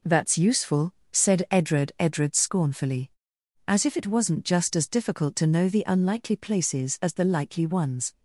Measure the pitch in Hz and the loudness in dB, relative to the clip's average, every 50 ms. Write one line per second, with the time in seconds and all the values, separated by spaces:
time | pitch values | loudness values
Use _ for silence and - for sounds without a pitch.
0 | _ 165 170 156 - - - 160 165 220 254 - - - 147 147 151 180 _ _ | _ 2 2 2 2 0 0 2 2 2 2 0 -2 0 0 0 0 -2 _ _
1 | _ _ - - - 208 190 175 185 _ - 190 165 - 160 143 143 147 - - | _ _ -2 0 2 2 2 2 2 _ 2 2 2 2 0 0 0 -2 -2 -2
2 | 175 165 - - 147 147 - - - - - 190 165 143 139 - 143 135 135 127 | -2 0 0 0 -2 0 0 -2 -2 0 0 0 0 0 0 -2 -4 -4 -2 -4
3 | 131 - _ _ _ _ _ _ _ _ _ _ _ - 202 202 - 294 - 359 | -6 -10 _ _ _ _ _ _ _ _ _ _ _ 0 0 2 2 0 -2 -2
4 | - 202 208 233 220 - 160 - - - 180 175 170 - - 170 147 - - 240 | -4 -2 -2 0 0 0 -2 -2 0 0 0 0 0 0 -2 -2 -2 0 -2 -2
5 | - - 170 - 156 143 - - 165 156 160 170 180 190 190 214 - - 185 185 | -2 -2 -2 -2 -2 -2 0 0 2 2 4 2 2 2 2 0 0 2 2 2
6 | 185 185 208 233 - - 214 - - - 220 190 156 - - 135 131 131 - - | 2 2 0 -4 -4 -4 -4 -4 -2 -2 -2 -2 0 -2 -2 -4 -4 -4 -4 -4
7 | - 175 - - 180 185 185 156 139 - - 165 165 160 170 185 156 135 127 123 | -4 -4 -2 0 0 0 2 0 -2 -4 -4 -4 -2 0 0 -2 -2 -2 -2 -4
8 | - - _ _ | -6 -8 _ _